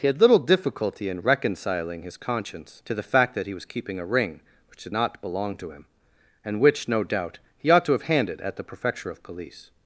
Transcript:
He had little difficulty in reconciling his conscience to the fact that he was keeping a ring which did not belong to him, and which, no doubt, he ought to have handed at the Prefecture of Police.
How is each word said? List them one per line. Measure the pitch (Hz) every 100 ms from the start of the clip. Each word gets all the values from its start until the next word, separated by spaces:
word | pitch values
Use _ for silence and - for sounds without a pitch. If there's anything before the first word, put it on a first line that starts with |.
He | 139
had | 139
little | 233 214
difficulty | 127 185 143 - 104 - 98
in | 90
reconciling | 107 139 120 90 101 90 85 85
his | 87 -
conscience | - 120 101 85 78 -
to | -
the | 104
fact | - 135 123
that | -
he | 92
was | 92
keeping | - 123 - 92
a |
ring | 87 123 98 73 _ _ _
which | -
did | -
not | 107 117 -
belong | 98 90 104 98
to | 85
him, | 73 76 _ _ _ _ _
and | 107 104
which, | 143 147 -
no | 113
doubt, | 98 104 87 - _ _
he | 147
ought | 170 170
to |
have | 127
handed | - 156 107 80
at | 98 -
the |
Prefecture | - 95 123 - 92
of | 82
Police. | - 87 80 - - _